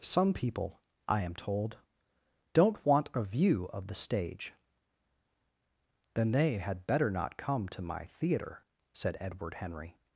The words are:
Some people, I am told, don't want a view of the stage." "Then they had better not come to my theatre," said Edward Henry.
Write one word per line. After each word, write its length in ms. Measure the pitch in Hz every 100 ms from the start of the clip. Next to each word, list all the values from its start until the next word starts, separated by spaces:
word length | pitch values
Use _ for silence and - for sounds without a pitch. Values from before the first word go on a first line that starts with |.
Some 320 | - - 190
people, 480 | 180 123 104 92 - _ _ -
I 140 | -
am 140 | 87
told, 420 | 85 - 101 110 - _ _ _ _ _ _ _
don't 300 | - 208 208
want 240 | 143 143 147
a 100 | 127
view 420 | 98 113 190 107 90
of 160 | 101 95
the 60 |
stage." 600 | 101 - 110 85 90 - _ _ _ _ _ _ _ _ _ _ _ _ _ _ _ _
"Then 180 | - 113
they 260 | 127 160 107
had 280 | 95 92 -
better 260 | 110 127
not 260 | 92 - -
come 300 | - 139 95
to 120 | -
my 240 | 87 82 82
theatre," 580 | - 165 165 - - _ _ _
said 240 | - 95 85
Edward 360 | 95 92 82
Henry. 420 | - 90 82 80 _ _